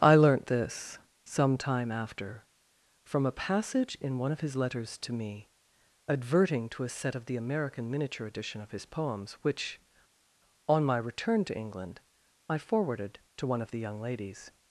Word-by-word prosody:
I 155 0 +13
learnt 150 -4 +9
this, 120 -2 -1 0.3
some 135 -2 +4
time 125 -4 0
after, 110 -1 -6 0.6
from 140 -2 +2
a - - +2
passage 220 - +1
in 135 -2 -2
one 130 +3 0
of 155 - -2
his 150 -5 -3
letters 125 -4 -2
to 120 - -6
me, 105 -3 -6 0.6
adverting 140 -2 +3
to 130 - -5
a 125 - -3
set 130 +1 -3
of 125 -3 -8
the 125 - -2
American 130 -1 -3
miniature 140 -5 -2
edition 110 0 -7
of 105 - -14
his 100 - -7
poems, 120 -11 -4
which, 145 -2 -1 0.9
on 155 0 +7
my 130 -3 +4
return 200 - +1
to - - -4
England, 95 -5 -9 0.5
I 160 -1 0
forwarded 120 - 0 0.2
to 140 - -3
one 120 -3 +1
of - - -12
the 115 - -4
young 105 -2 -6
ladies. 110 -4 -7
125 Hz, 170 wpm, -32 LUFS, 110-145 Hz, 0.9 s, I